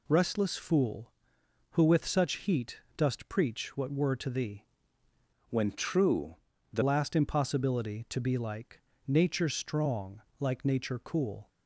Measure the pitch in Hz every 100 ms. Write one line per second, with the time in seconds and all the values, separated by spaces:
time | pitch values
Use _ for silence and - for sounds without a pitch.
0 | - 156 180 - 196 - - 156 120 -
1 | 120 _ _ _ _ _ _ - 160 165
2 | - 190 180 - - 156 120 - _ -
3 | 147 - - - 139 110 - - 135 139
4 | 143 131 139 123 113 101 _ _ _ _
5 | _ _ _ _ _ 117 104 - - 180
6 | 196 95 73 85 _ _ _ 107 131 143
7 | 143 160 147 151 139 139 131 123 110 104
8 | - 131 123 127 113 107 - - _ _
9 | - 143 175 - 165 - - 151 151 113
10 | 95 104 _ _ 139 127 139 131 - 123
11 | - 165 120 101 - _